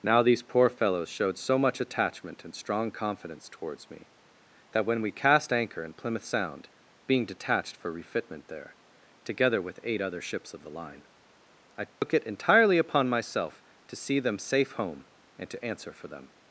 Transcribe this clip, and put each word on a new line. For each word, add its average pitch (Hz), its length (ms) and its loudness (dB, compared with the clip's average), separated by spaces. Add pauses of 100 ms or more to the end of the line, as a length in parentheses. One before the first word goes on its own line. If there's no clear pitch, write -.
Now 113 200 6
these 120 200 6
poor 123 260 4
fellows 92 400 0
showed 95 280 -2
so 131 220 2
much 135 200 2
attachment - 640 -4
and 82 120 -14
strong 110 360 -2
confidence 98 580 -8
towards - 400 -10
me, - 180 -18 (640)
that 110 140 2
when 113 160 0
we 107 100 -2
cast 147 420 4
anchor 113 300 -2
in 80 100 -10
Plymouth 113 300 -4
Sound 82 460 -4 (360)
(being 131 200 2
detached 98 520 -4
for 85 160 -8
refitment 82 540 -8
there, 78 280 -14 (480)
together 113 380 2
with 87 220 -8
eight 110 180 -2
other 87 200 -4
ships - 320 -8
of 73 100 -18
the 80 80 -14
line), 73 340 -12 (720)
I 107 60 -6
took - 300 -2
it 156 100 4
entirely 190 540 4
upon 143 320 2
myself 113 520 -2 (260)
to - 80 -12
see 139 240 -2
them 117 200 0
safe 135 340 0
home, 82 320 -6 (320)
and 95 120 -12
to - 140 -10
answer 107 280 -8
for - 160 -16
them. 71 240 -14 (200)